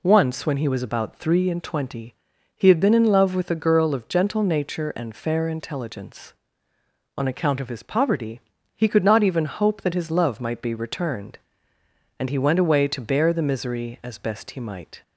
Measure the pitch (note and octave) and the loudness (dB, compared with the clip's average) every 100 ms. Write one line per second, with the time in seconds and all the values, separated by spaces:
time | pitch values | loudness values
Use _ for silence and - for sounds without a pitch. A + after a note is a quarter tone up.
0 | F3 G#3 C3 - - C#3 D3 C3 A#2+ A#2 | 6 4 4 0 -2 0 0 0 -2 -2
1 | A2 _ D#3+ F3 F#3 E3+ - D3+ C3 A#2 | -4 _ -2 0 0 -4 -4 -6 -4 -8
2 | A#2 _ _ _ _ _ F#3+ E3 G3+ A#3 | -12 _ _ _ _ _ 4 6 6 4
3 | A3+ G3 F#3+ F#3 F3+ E3+ E3 D#3+ D#3+ C3+ | 6 4 4 0 -2 -2 2 2 2 -2
4 | - F3+ F#3 G#3+ G3+ D#3 C#3+ - D3+ - | 0 0 0 0 0 0 -2 -6 -6 -6
5 | A#2 - D#3 D#3+ E3 D#3+ - C#3+ A#2 - | -10 -6 -2 -2 -2 -4 -6 -8 -6 -10
6 | G2 - - _ _ _ _ _ _ _ | -14 -16 -20 _ _ _ _ _ _ _
7 | _ - C3+ B2+ D3+ B2+ A#2+ A#2 - G#3+ | _ -4 -4 0 -2 -2 -4 -10 -4 -2
8 | C4+ D#3 A2 A2+ _ _ _ _ A3 G#3+ | 0 -2 -4 -10 _ _ _ _ 2 4
9 | F#3 A3 G#3 E3+ D#3 - G#3 G#3+ F#3+ F3 | 4 4 4 2 -2 0 0 0 -2 -2
10 | E3 E3 E3 A2+ A#2+ A#2+ A#2+ A2+ A2+ - | -2 0 0 -2 -6 -4 -4 -4 -6 -4
11 | E3+ A2+ G2 - _ _ _ _ _ _ | -4 -4 -10 -18 _ _ _ _ _ _
12 | _ _ C3+ C#3 C#3+ F3 F3 C#3+ C#3+ - | _ _ -4 0 2 2 2 2 2 -2
13 | A2+ C3+ D#3+ E3 D3 C3+ B2 A#2+ A#2+ - | -2 0 2 0 0 -2 -4 -4 -6 -8
14 | B2 A#2 A2+ G#2+ - - A#2 F#2 - - | -14 -6 -6 -6 -10 -10 -8 -8 -12 -20
15 | _ | _